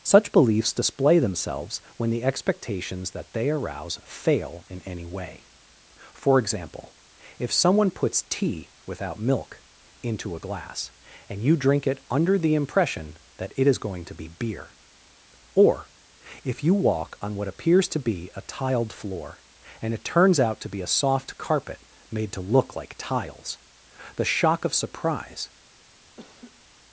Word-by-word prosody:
Such 205 +1 +7
beliefs 115 - +5
display 145 +5 +4
themselves 95 - -2 0.2
when 115 - -1
the 115 +1 -1
expectations 95 -8 -3
that - - -12
they 115 +5 0
arouse 150 -3 -4
fail 85 0 -2
in 90 0 -12
any 90 -2 -10
way. 90 +1 -10 0.7
For 135 -1 +4
example, 105 - -5 0.4
if 120 - -3
someone 195 +2 +6
puts - - 0
tea - - -3 0.2
(without - - -7
milk) 125 +3 -2 0.4
into 110 -6 -5
a 80 - -8
glass, - - -7 0.4
and 100 +2 -8
you 155 +6 +5
drink 140 0 +3
it 135 0 0
under 165 +10 +3
the 160 -4 +2
impression 140 - 0 0.2
that 95 - -7
it 135 +1 +3
is 135 - +6
going 90 -5 -7
to - - -13
be 80 - -12
beer; 105 +4 -7 0.8
or - - +5 0.6
if 125 +2 -4
you 170 +5 +5
walk 135 - +1
on 105 0 -5
what 100 0 -4
appears 175 - +4
to 155 - -1
be 100 - -4
a - - -7
tiled 125 -4 -2
floor, 95 -4 -9 0.4
and 115 0 -2
it 110 - -7
turns 180 -2 +6
out 110 -4 +2
to - - -7
be 100 - -7
a 90 - +1
soft 135 -1 +1
carpet - - -2 0.3
made 110 -2 -4
to 95 - -6
look 120 +8 +2
like - - -10
tiles. - - -5 0.6
The - - 0
shock - - +3
of - - -1
surprise - - -2
115 Hz, 155 wpm, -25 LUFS, 95-145 Hz, 0.8 s, Such